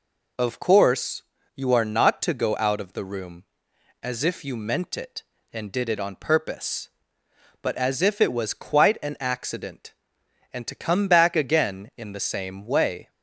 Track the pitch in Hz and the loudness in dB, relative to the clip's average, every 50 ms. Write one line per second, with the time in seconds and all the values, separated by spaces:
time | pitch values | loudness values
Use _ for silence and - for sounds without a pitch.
0 | _ _ _ _ _ _ _ - 127 117 - _ - - 185 208 175 127 131 - | _ _ _ _ _ _ _ -2 -2 -2 -2 _ 2 6 6 8 8 6 4 0
1 | - - - - _ _ _ _ _ _ _ - 135 127 123 120 110 107 107 113 | -4 -8 -10 -12 _ _ _ _ _ _ _ -6 0 2 4 4 2 2 2 4
2 | 127 190 - - - - 147 117 117 107 107 - 107 107 104 104 101 90 _ 113 | 4 4 2 2 -4 -4 -2 0 0 0 0 0 0 0 0 0 -4 -8 _ -8
3 | 98 95 101 95 92 90 87 87 _ _ _ _ _ _ _ _ _ _ _ _ | -8 -6 -6 -8 -8 -8 -12 -14 _ _ _ _ _ _ _ _ _ _ _ _
4 | - 123 123 110 135 170 175 - - 139 127 113 107 107 120 160 180 _ - - | -8 -6 -4 0 0 -2 -2 -2 -8 -8 -6 -4 -2 -2 -2 -2 -2 _ -6 -8
5 | 82 - _ - _ _ _ _ _ _ - 113 107 101 98 127 123 113 110 101 | -8 -10 _ -16 _ _ _ _ _ _ -8 -8 -8 -4 -4 -4 -2 -2 -2 -2
6 | 98 101 98 _ - - 156 156 - - 82 - - - - - - _ _ _ | -4 -6 -8 _ 0 2 2 2 2 -4 -8 -8 -8 -8 -8 -8 -10 _ _ _
7 | _ _ _ _ _ _ _ _ _ _ _ _ - 131 - 123 127 135 135 123 | _ _ _ _ _ _ _ _ _ _ _ _ -6 -6 -2 0 -2 -2 0 2
8 | 170 202 202 - 220 156 123 120 113 107 - _ - - - 147 156 202 220 - | 0 0 4 4 2 2 2 -2 -2 -4 -6 _ -6 2 4 6 6 6 4 0
9 | - 147 147 - 135 127 127 - - - - 107 98 95 85 _ _ - _ _ | -6 -8 -6 -4 -4 -4 -4 -4 -6 -8 -8 -6 -8 -10 -12 _ _ -20 _ _
10 | _ _ _ _ _ _ _ _ _ _ - 123 117 - 131 _ - - 175 202 | _ _ _ _ _ _ _ _ _ _ -10 -8 -8 -8 -10 _ -2 0 2 2
11 | 208 180 175 170 165 175 - 170 143 120 151 160 131 104 95 95 101 113 _ - | 4 6 6 6 6 6 2 0 2 2 2 2 2 0 -2 -8 -12 -14 _ -10
12 | 113 104 98 101 - - - 101 95 95 95 98 101 110 135 156 156 104 90 90 | -10 -8 -6 -6 -6 -4 -4 -4 -4 -6 -8 -10 -6 0 0 2 2 0 -2 -6
13 | - _ _ _ | -12 _ _ _